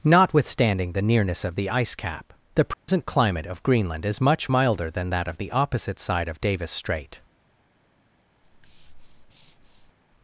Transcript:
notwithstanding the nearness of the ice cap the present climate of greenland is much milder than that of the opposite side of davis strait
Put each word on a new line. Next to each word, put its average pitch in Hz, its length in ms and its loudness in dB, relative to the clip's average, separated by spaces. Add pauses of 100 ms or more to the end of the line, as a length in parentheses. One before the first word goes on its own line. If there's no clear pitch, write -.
notwithstanding 131 880 4
the 95 80 0
nearness 104 440 2
of 90 80 -4
the 95 160 -4
ice 117 240 -2
cap - 400 -8 (220)
the 151 100 4
present - 400 -4
climate 95 400 0
of 87 160 -10
greenland 90 420 2
is 104 160 -4
much 143 300 2
milder 120 420 2
than 90 200 -4
that 87 180 -2
of 80 100 -8
the 101 140 -8
opposite 120 480 -2
side 87 300 -2
of 78 100 -10
davis 92 320 -2
strait - 480 -6 (3000)